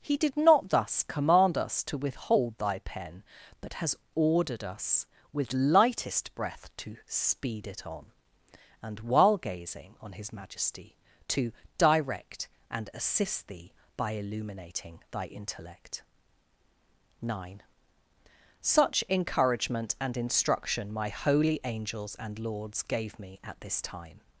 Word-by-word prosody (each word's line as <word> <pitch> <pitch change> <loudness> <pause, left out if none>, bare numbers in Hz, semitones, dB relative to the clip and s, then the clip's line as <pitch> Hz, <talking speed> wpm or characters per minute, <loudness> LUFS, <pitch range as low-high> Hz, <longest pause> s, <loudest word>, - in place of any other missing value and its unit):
He 290 -1 0
did 295 -2 +1
not 300 -9 +7
thus - - +2
command 170 +5 +5
us - - 0
to 145 - -5
withhold 130 -4 0
thy 100 -2 -2
pen, 90 +2 -11 0.4
but - - -11
has - - 0 0.2
ordered 160 -6 +2
us 95 +3 +1 0.3
with 140 -5 -3
lightest 185 - +4
breath - - -7
to - - -10
speed 110 -6 -1
it - - -10
on, - - -11 0.7
and 110 -1 -9
while 190 - +6
gazing 90 - -8
on 105 -3 -12
his 105 +3 -9
Majesty, 95 -3 -5 0.3
to 120 -4 0 0.3
direct 155 -4 +2 0.2
and 115 -2 -5
assist 205 -3 0
thee 90 -3 -14 0.2
by 110 - -2
illuminating 100 -6 -8
thy - - -5
intellect." 105 0 -10 1.2
Nine. 100 -4 -7 1.0
Such - - +4
encouragement 125 - +1
and 130 -2 -3
instruction 120 -3 +1
my 110 -1 -3
holy 150 +6 +2
angels 110 -3 -5
and 105 -1 -9
lords 110 -1 -4
gave 110 -1 -5
me 95 -1 -14
at - - -12
this - - -2
time. 85 -3 -10
115 Hz, 125 wpm, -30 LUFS, 105-145 Hz, 1.2 s, not